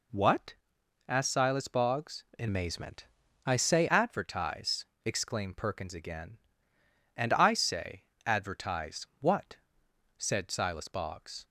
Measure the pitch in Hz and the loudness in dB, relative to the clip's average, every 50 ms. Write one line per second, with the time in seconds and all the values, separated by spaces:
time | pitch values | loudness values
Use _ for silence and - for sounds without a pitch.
0 | _ _ 113 98 98 123 196 349 _ - - _ _ _ _ _ _ _ _ _ | _ _ 0 4 6 6 6 4 _ -10 -20 _ _ _ _ _ _ _ _ _
1 | _ - 127 131 135 - - 139 131 131 135 135 - - - 127 120 120 127 147 | _ -2 0 0 0 2 2 4 4 4 2 0 -2 0 2 2 4 4 2 0
2 | 156 - - - - _ - - 117 107 98 92 87 85 - - - - - - | -4 -8 -16 -16 -16 _ -10 -6 -4 -2 0 0 0 -2 -4 -6 -10 -12 -12 -16
3 | - _ _ _ _ _ _ _ _ 135 131 120 - - 175 165 170 - 170 196 | -20 _ _ _ _ _ _ _ _ 0 2 2 4 4 4 4 4 6 4 4
4 | 233 240 - - 95 - - 95 85 73 - - 107 - - - - _ _ _ | 4 2 -2 -8 -8 -4 -4 -4 -4 -4 -4 -6 -4 -4 -4 -4 -8 _ _ _
5 | _ 113 - - - - - 107 101 95 92 - - 107 98 - 98 90 92 85 | _ -4 -2 -2 -6 -4 -4 -4 -4 -6 -6 -4 -4 -4 -4 -4 -10 -8 -8 -10
6 | 80 87 82 80 82 101 113 _ _ _ _ _ _ _ _ _ _ _ _ _ | -10 -8 -10 -10 -10 -12 -16 _ _ _ _ _ _ _ _ _ _ _ _ _
7 | _ _ _ - 117 117 - - 170 208 233 - - - 98 85 - - - - | _ _ _ -4 0 2 4 6 6 6 6 2 0 0 -2 -4 -6 -8 -12 -14
8 | _ _ _ _ _ 117 110 104 101 101 92 - - 101 90 82 78 76 - - | _ _ _ _ _ 0 0 0 0 -4 -8 -6 -4 -4 -2 -2 -4 -6 -8 -12
9 | - _ _ _ - 160 190 180 - _ - _ _ _ _ _ _ _ _ _ | -14 _ _ _ 2 2 2 2 -2 _ -20 _ _ _ _ _ _ _ _ _
10 | _ _ _ _ - - 117 101 90 - - - 101 90 85 78 - - - 95 | _ _ _ _ -4 -2 -2 -2 -2 -4 -4 -2 -2 -2 -2 -6 -10 -8 -6 -4
11 | 82 78 85 - _ - - - - _ | -4 -4 -8 -10 _ -14 -14 -14 -14 _